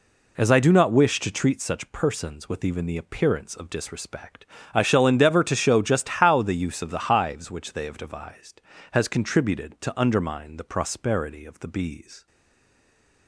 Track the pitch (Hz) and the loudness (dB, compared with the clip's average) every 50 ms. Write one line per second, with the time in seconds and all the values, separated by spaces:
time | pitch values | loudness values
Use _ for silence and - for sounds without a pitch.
0 | _ _ _ _ _ _ _ - 110 107 131 131 123 160 185 185 165 107 110 127 | _ _ _ _ _ _ _ 0 4 6 6 6 6 6 6 6 6 6 6 4
1 | 147 131 - - - 107 - - - 135 135 - - - 87 - - _ - - | 4 4 2 -4 -6 -6 -4 0 0 0 0 0 -4 -6 -6 -6 -6 _ -6 -2
2 | - 147 - - - 78 73 76 - - 90 - - 92 87 87 85 85 85 82 | -2 -2 -2 -4 -10 -10 -12 -14 -8 -8 -8 -4 -2 -4 -2 -2 -4 -4 -6 -6
3 | - _ - - 170 151 101 73 - - - - - 82 - 80 - - - - | -8 _ -4 0 0 0 0 0 -4 -14 -14 -14 -10 -10 -10 -10 -10 -12 -14 -16
4 | - - - - - - _ - - _ - - - - - 110 104 - - 135 | -14 -16 -16 -18 -18 -20 _ -20 -20 _ -20 -20 -20 -4 -2 0 2 4 4 4
5 | 127 131 127 123 143 156 160 175 165 - 143 - - 135 120 110 104 - 131 - | 4 4 6 6 4 4 4 2 0 0 -2 0 2 4 4 4 4 2 0 -2
6 | - - - - 175 175 160 131 107 98 92 85 90 85 - - 87 80 87 82 | -2 -6 0 2 4 4 4 2 2 0 -2 -2 -2 -4 -4 -6 -10 -8 -8 -8
7 | - - 117 113 92 80 69 73 80 - 85 85 - - - - 76 73 - - | 0 2 2 2 2 -2 -6 -12 -14 -12 -12 -12 -12 -10 -10 -8 -8 -8 -10 -12
8 | - 76 76 76 78 - - - _ - _ - _ _ - - - - - 120 | -14 -14 -14 -14 -14 -16 -18 -20 _ -20 _ -20 _ _ -20 -20 -20 -2 0 0
9 | 113 - - 127 107 - - 165 139 107 90 71 71 76 - _ - 131 - 123 | 0 0 -2 -4 -4 2 0 0 2 2 -4 -4 -8 -14 -16 _ -10 -8 -2 0
10 | 123 123 107 101 87 80 76 73 76 76 80 80 82 _ - 95 82 - - - | 0 2 2 0 0 -2 -6 -10 -12 -14 -16 -16 -14 _ -6 -4 -4 -4 -8 -6
11 | - 120 113 92 76 73 73 73 76 76 73 _ - 82 80 98 90 82 71 - | -4 -2 -2 -2 -4 -6 -10 -14 -18 -20 -16 _ -16 -8 -6 -6 -6 -6 -8 -12
12 | - _ - - _ _ _ _ _ _ _ _ _ _ _ _ _ _ _ _ | -18 _ -20 -20 _ _ _ _ _ _ _ _ _ _ _ _ _ _ _ _
13 | _ _ _ _ _ | _ _ _ _ _